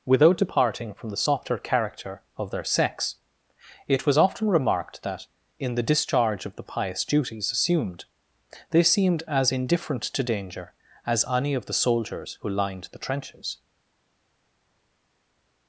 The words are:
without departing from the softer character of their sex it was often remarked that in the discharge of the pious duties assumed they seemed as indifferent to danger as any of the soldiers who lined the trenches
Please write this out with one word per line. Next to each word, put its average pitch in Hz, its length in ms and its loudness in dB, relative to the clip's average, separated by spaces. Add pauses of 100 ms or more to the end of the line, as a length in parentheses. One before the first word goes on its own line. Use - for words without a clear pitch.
without 151 340 6
departing 120 560 0
from 110 160 -8
the 101 120 -4
softer 131 360 0
character 104 640 -2 (160)
of 101 140 -4
their 92 120 -4
sex - 520 -2 (720)
it 135 200 0
was 139 120 4
often 190 300 4
remarked 120 540 0
that 95 260 -6 (320)
in 123 140 -2
the 120 80 0
discharge 117 640 0
of 101 100 -8
the - 80 -12
pious 98 400 -4
duties 117 480 -2
assumed 117 540 -2 (640)
they 165 120 6
seemed 180 440 2
as 135 240 2
indifferent 127 500 0
to - 220 -4
danger 98 500 -4 (320)
as 120 240 0
any 131 240 0
of 127 140 -2
the - 60 -8
soldiers 113 680 -2
who 110 80 -4
lined 98 440 -2
the - 60 -16
trenches - 600 -8 (2000)